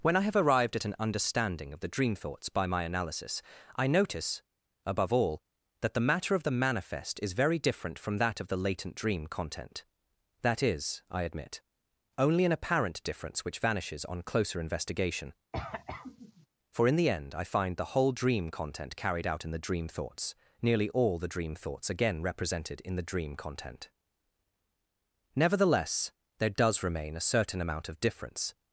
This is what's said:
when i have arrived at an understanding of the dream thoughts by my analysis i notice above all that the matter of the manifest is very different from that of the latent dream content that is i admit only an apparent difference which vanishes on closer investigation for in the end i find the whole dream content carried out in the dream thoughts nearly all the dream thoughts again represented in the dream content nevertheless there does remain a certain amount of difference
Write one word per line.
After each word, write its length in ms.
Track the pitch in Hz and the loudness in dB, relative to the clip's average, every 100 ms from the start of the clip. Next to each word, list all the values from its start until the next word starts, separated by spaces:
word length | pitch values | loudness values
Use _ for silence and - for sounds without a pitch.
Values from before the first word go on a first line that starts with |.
when 140 | 160 | 6
i 60 | 185 | 4
have 140 | 202 | 4
arrived 400 | 208 151 131 120 | 6 6 6 4
at 100 | 113 | 2
an 100 | 107 95 | -2 0
understanding 720 | 110 104 - 120 110 82 71 | 0 0 0 2 0 -2 -6
of 80 | 73 | -6
the 60 | 87 | -4
dream 280 | - 127 | 2 2
thoughts 340 | 101 76 69 - | 2 -4 -6 -2
by 160 | 101 | 0
my 180 | 92 90 | 2 0
analysis 600 | 85 90 85 - - - - - - | 0 -2 -2 -6 -6 -8 -10 -20 -12
i 100 | - | -2
notice 560 | 131 165 202 82 - - _ _ _ _ | 2 4 2 -2 -4 -8 _ _ _ _
above 300 | - 95 92 | -4 0 4
all 240 | 123 95 78 _ _ _ _ | 4 4 0 _ _ _ _
that 120 | 113 | -2
the 60 | 120 | 2
matter 340 | 123 170 - | 2 2 2
of 80 | 190 | 0
the 100 | 151 | 2
manifest 680 | 123 131 113 - 71 - - | 0 2 0 -4 -8 -6 -6
is 120 | 101 | -4
very 260 | 92 143 165 | 2 2 2
different 400 | 135 - 85 78 | 0 0 -6 -6
from 180 | - 104 | -4 0
that 220 | 117 - | 0 0
of 80 | 92 | -4
the 100 | 92 | 0
latent 380 | 98 92 90 | 0 -2 -6
dream 320 | - 113 90 76 | -4 -2 -2 -4
content 580 | - 80 - 64 - _ _ _ _ _ _ | -6 -6 -8 -10 -14 _ _ _ _ _ _
that 220 | 120 113 | 0 2
is 400 | 127 78 - - _ | 2 0 -4 -8 _
i 100 | 92 | -4
admit 400 | 85 80 67 - _ _ _ _ _ - | -2 -4 -10 -16 _ _ _ _ _ 2
only 280 | 139 170 | 4 4
an 60 | 180 | 4
apparent 520 | 160 - 170 104 80 | 2 2 2 2 -2
difference 420 | - 76 85 - | -6 -6 -6 -6
which 140 | - - | -6 0
vanishes 440 | 113 101 - 76 | 0 0 -4 -8
on 180 | - 87 | -6 -6
closer 360 | - 120 101 87 | 0 0 2 0
investigation 760 | 80 85 - 85 92 - 69 - _ - - - - - - - - - _ _ _ | -2 -2 -2 0 0 -2 -8 -14 _ -8 -6 -10 -10 -12 -12 -16 -20 -20 _ _ _
for 160 | - 120 | 2 4
in 80 | 160 | 4
the 140 | 165 | 2
end 260 | 85 69 78 | 0 -4 -6
i 80 | |
find 340 | 90 104 92 87 | -2 0 0 -2
the 160 | 85 | 0
whole 180 | 135 135 | 4 4
dream 380 | 123 127 113 82 | 4 2 2 0
content 460 | - 76 71 67 - | -4 -6 -6 -10 -4
carried 320 | 101 87 87 | -2 0 -2
out 160 | 78 | -2
in 80 | 80 | -4
the 80 | 80 | -6
dream 280 | 80 90 80 | -2 -4 -2
thoughts 460 | - 64 - - - _ _ | -6 -8 -8 -10 -12 _ _
nearly 260 | 117 113 104 | 0 2 2
all 300 | 127 117 85 | 2 2 2
the 80 | 87 | -4
dream 260 | 90 80 | -4 -6
thoughts 380 | 78 - 69 - | -6 -8 -8 -6
again 320 | 90 113 82 | 0 0 2
represented 560 | 90 - 90 85 80 - | -4 -2 -2 -2 -4 -10
in 140 | 90 90 | -4 -4
the 80 | |
dream 320 | 85 92 76 69 | -2 -4 -4 -6
content 540 | 80 69 67 58 - _ _ _ _ _ _ _ _ _ _ _ _ _ _ 131 | -8 -8 -12 -14 -18 _ _ _ _ _ _ _ _ _ _ _ _ _ _ 2
nevertheless 760 | 165 185 190 117 - - - _ _ _ | 4 6 6 4 2 -4 -4 _ _ _
there 100 | 110 | 0
does 320 | 101 117 107 | 4 4 4
remain 340 | 92 82 76 82 | 0 -2 -4 -4
a 120 | - | 2
certain 340 | 120 104 92 | 2 2 0
amount 260 | 85 78 - | -2 -2 -6
of 120 | 82 | -2
difference 560 | 113 - - - - - _ | -2 -2 -12 -8 -8 -8 _